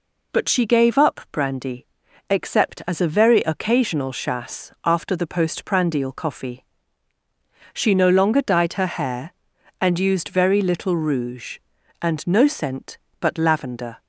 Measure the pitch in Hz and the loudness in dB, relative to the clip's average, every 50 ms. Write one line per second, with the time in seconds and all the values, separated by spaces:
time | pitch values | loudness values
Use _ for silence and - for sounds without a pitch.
0 | _ _ _ _ _ _ - 220 - - - - 240 214 233 226 233 233 220 - | _ _ _ _ _ _ -2 -2 0 0 0 0 2 2 4 4 4 4 4 4
1 | 202 - - - - _ - 160 143 135 135 131 - 131 123 123 _ _ _ _ | 2 2 2 -4 -20 _ -4 -2 -2 -2 -2 -4 -6 -8 -8 -8 _ _ _ _
2 | _ _ _ _ _ _ 196 170 - - - 226 175 _ - - - - 175 - | _ _ _ _ _ _ -2 -2 -2 0 2 2 2 _ -2 -10 -8 -8 -2 -2
3 | 180 160 151 202 220 233 240 208 - - 151 _ - 208 233 254 240 - 170 147 | -2 0 2 4 4 6 4 6 4 2 2 _ -2 0 2 2 2 0 0 -2
4 | 131 135 127 - - 147 131 123 120 - - - - - _ _ - 175 170 165 | -2 -4 -6 -6 -4 -4 -4 -4 -6 -10 -14 -16 -16 -20 _ _ 0 0 0 0
5 | - - 190 165 175 - - 175 165 160 - - - - 202 185 180 175 165 147 | 0 -4 -4 -4 -4 -4 0 -2 -2 -2 -2 -10 -6 -2 0 0 2 0 0 -2
6 | 135 131 - - - 151 - - - 127 123 123 _ _ _ _ _ _ _ _ | -4 -4 -8 -6 -6 -6 -6 -6 -10 -10 -10 -12 _ _ _ _ _ _ _ _
7 | _ _ _ _ _ _ _ _ _ _ _ _ - - _ - - 226 196 185 | _ _ _ _ _ _ _ _ _ _ _ _ -20 -16 _ -2 0 2 4 4
8 | 185 180 180 190 190 208 220 277 269 - 185 170 175 170 - - 185 175 - - | 4 4 4 4 4 4 2 0 0 2 0 2 0 0 -2 -4 -4 -4 -4 -4
9 | 151 131 123 123 135 175 _ _ _ _ _ _ _ - _ _ 190 185 175 170 | -4 -4 -4 -6 -8 -12 _ _ _ _ _ _ _ -20 _ _ -2 0 0 0
10 | 190 190 190 180 - - - 185 180 185 196 208 196 180 175 - - 196 180 165 | 0 0 0 0 -4 -4 0 0 2 2 2 2 2 0 -2 -2 -2 -2 -2 0
11 | 156 151 143 127 120 123 123 123 - - - - _ _ _ _ _ _ _ _ | 0 0 0 -2 -2 -6 -8 -12 -14 -16 -16 -18 _ _ _ _ _ _ _ _
12 | - 170 160 147 - 175 180 208 285 285 - - 156 135 131 135 - - - _ | -2 -2 -2 -2 -2 0 4 4 4 2 2 -2 -6 -6 -6 -8 -10 -14 -20 _
13 | _ _ _ _ - 160 - 165 160 165 160 151 - 127 123 113 123 120 117 - | _ _ _ _ -4 -4 -2 0 2 2 2 0 -2 -8 -8 -8 -8 -10 -10 -12
14 | _ | _